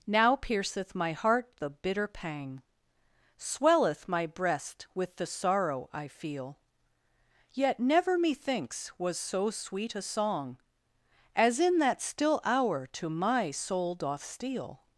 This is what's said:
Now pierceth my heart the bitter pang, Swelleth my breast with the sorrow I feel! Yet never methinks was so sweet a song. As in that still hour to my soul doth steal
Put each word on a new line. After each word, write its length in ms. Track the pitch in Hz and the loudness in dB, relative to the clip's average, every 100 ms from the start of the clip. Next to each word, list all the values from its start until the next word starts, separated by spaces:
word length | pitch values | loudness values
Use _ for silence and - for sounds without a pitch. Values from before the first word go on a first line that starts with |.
| - | 0
Now 280 | 214 226 | 4 6
pierceth 600 | 269 - 208 196 202 185 | 4 0 -2 -2 -6 -6
my 160 | 185 165 | -4 -4
heart 440 | 151 220 240 240 _ | 0 4 2 0 _
the 120 | 147 | -8
bitter 380 | 143 185 190 208 | -4 -2 -2 -4
pang, 560 | - 170 143 135 131 _ _ _ _ _ _ _ _ | -6 -8 -8 -10 -12 _ _ _ _ _ _ _ _
Swelleth 720 | - - 302 330 196 151 - | -10 2 4 6 4 0 -4
my 180 | 175 | -2
breast 640 | 165 - 180 147 - - - | -2 -2 0 0 -6 -16 -10
with 200 | - 180 | -6 -6
the 100 | - | -4
sorrow 640 | 175 - 185 196 175 135 - | -8 -2 0 2 0 -2 -6
I 140 | 151 147 | -10 -10
feel! 500 | - 160 143 131 143 _ _ _ _ _ _ _ _ _ | -10 -8 -8 -10 -14 _ _ _ _ _ _ _ _ _
Yet 280 | - 269 - | 0 0 2
never 380 | 247 320 359 359 | 4 4 4 2
methinks 760 | 339 262 - 247 131 - - - | 2 0 -2 -2 -4 -10 -12 -4
was 200 | 180 170 | -4 -2
so 320 | - 190 214 | -4 -2 -2
sweet 440 | - - 196 226 | -4 -8 -6 -6
a 60 | 202 | -6
song. 580 | - - 214 170 135 127 _ _ _ _ _ _ _ | -6 -2 -2 -2 -6 -12 _ _ _ _ _ _ _
As 240 | - 233 240 | 4 4 6
in 200 | 359 359 | 4 6
that 220 | 277 - | 4 2
still 400 | - - 196 - | -6 0 2 2
hour 440 | - 254 240 143 131 | 2 2 2 0 -4
to 220 | - 170 | -6 -4
my 420 | 160 196 254 175 | -2 0 0 -2
soul 440 | 139 - 185 175 | -4 -4 -2 -2
doth 280 | 175 143 143 | -2 -4 -4
steal 600 | - - 254 247 123 135 _ | -8 -8 -6 -6 -8 -14 _